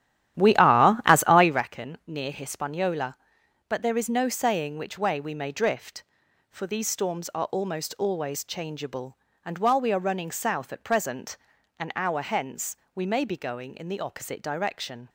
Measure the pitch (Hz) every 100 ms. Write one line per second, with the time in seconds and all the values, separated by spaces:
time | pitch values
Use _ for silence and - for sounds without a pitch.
0 | _ _ _ - 202 - 170 120 151 220
1 | - 156 - 170 175 135 120 - 120 156
2 | - 151 135 143 135 - 143 156 185 160
3 | 127 - _ _ _ _ _ 214 233 226
4 | 233 240 254 - 247 190 147 151 - -
5 | 202 147 151 151 143 143 214 127 - -
6 | _ _ _ _ _ - 190 214 214 -
7 | 185 170 170 160 - 190 196 160 160 -
8 | 196 180 143 143 - - 156 151 143 131
9 | 127 _ _ _ 170 170 220 269 247 190
10 | 190 190 165 - 226 165 135 - - 226
11 | 139 123 - - _ _ _ _ 165 -
12 | 185 151 143 202 135 - - - _ -
13 | 185 233 254 175 135 123 127 - 170 196
14 | 151 - - 139 151 151 202 - - 120
15 | 123